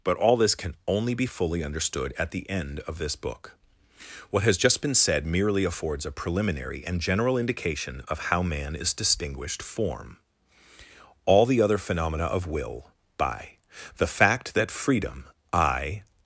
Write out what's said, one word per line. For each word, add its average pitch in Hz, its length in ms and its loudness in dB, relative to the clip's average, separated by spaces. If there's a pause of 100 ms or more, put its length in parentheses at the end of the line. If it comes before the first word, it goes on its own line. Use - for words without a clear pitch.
But 90 140 0
all 117 200 6
this 110 180 4
can - 200 -8 (120)
only 110 260 0
be 123 120 0
fully 85 380 -2
understood 73 540 -4
at 82 140 -4
the - 180 -6
end 71 320 -6
of 82 160 -10
this 78 180 -4
book. - 420 -10 (720)
What 98 140 2
has 104 140 6
just - 240 2
been 143 140 -2
said 73 300 2
merely 98 380 2
affords 78 420 -4
a 73 60 -6
preliminary 71 720 -4
and 87 140 -2
general 107 380 2
indication 78 720 -4
of - 200 -6
how 90 140 2
man 76 340 -2
is - 180 -2
distinguished - 680 -2
form 76 560 -4 (1080)
all 101 180 10
the 123 160 4
other 104 160 4
phenomena 82 460 -2
of 90 240 -2
will 62 420 -6 (260)
by 60 420 -4 (400)
the 90 100 2
fact - 480 2
that 107 160 2
freedom, 67 540 -2 (280)
i. 76 480 2 (240)